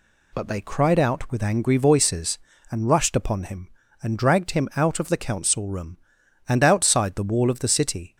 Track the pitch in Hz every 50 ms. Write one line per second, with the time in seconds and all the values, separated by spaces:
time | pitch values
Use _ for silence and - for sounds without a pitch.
0 | _ _ _ _ _ _ - 123 107 - 110 104 - - - - 139 156 175 175
1 | 147 120 131 156 - - 127 110 107 104 107 120 113 131 131 131 127 143 151 139
2 | - - - 85 80 - - - - _ _ _ _ - 123 113 110 117 151 165
3 | - - - 131 - - 110 95 92 - 101 92 92 - - _ _ _ _ _
4 | - 113 113 104 123 131 156 190 175 - - 165 135 - - 143 151 165 - -
5 | 160 - - - - - 110 92 80 - - 113 101 98 98 92 85 82 87 _
6 | _ _ _ _ _ _ _ _ _ - 123 123 143 151 190 190 - - - 127
7 | 107 95 - - 101 101 110 120 123 123 123 - - 107 - - 110 - - 92
8 | 85 - _